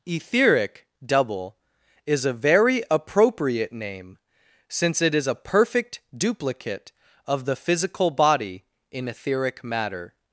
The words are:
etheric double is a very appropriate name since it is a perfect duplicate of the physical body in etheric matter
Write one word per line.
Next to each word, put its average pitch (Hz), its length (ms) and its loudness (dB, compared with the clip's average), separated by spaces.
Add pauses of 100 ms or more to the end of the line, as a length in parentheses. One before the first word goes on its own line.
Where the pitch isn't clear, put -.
etheric 170 800 0 (180)
double 107 540 -2 (480)
is 143 180 -2
a 135 80 0
very 190 560 2
appropriate 156 840 0
name 95 440 -12 (480)
since - 360 -2
it 160 120 2
is 143 140 0
a 127 60 0
perfect - 680 0 (160)
duplicate 131 760 -4 (340)
of 135 180 -2
the 131 120 0
physical 175 520 0
body 131 540 2 (300)
in 127 160 -6
etheric 131 520 -4
matter 107 540 -6 (180)